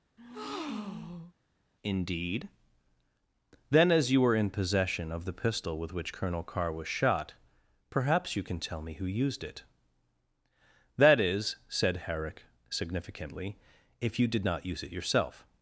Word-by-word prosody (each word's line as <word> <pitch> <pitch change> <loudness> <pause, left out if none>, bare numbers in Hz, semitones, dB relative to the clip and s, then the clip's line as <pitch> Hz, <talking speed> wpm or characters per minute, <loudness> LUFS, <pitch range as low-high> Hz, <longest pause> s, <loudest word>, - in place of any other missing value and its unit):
"Indeed? 90 -3 -2 1.2
Then, 160 +5 +8
as 155 -6 +5
you 135 - +7
were 125 -3 +6
in 105 -2 +2
possession 95 -4 0
of 85 0 -6
the 90 0 -7
pistol 105 -8 -1
with 80 +2 -7
which 85 -2 -5
Colonel 85 -3 -3
Carr 85 -1 -3
was 80 0 -8
shot, - - +1 0.6
perhaps 155 +5 +1
you 100 - 0
can 90 - -6
tell 80 -1 -6
me 80 0 -9
who 95 +3 -7
used 125 +8 -1
it. - - -10 1.3
That 145 +3 +10
is," 100 +3 +1
said 90 -1 0
Herrick 80 -2 -5 0.2
significantly, 95 +4 -6 0.4
"if 115 -1 -2
you 125 - +5
did 115 -3 -1
not - - -1
use 90 -4 -5
it - - -10
yourself." - - 0
95 Hz, 140 wpm, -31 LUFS, 85-115 Hz, 1.3 s, That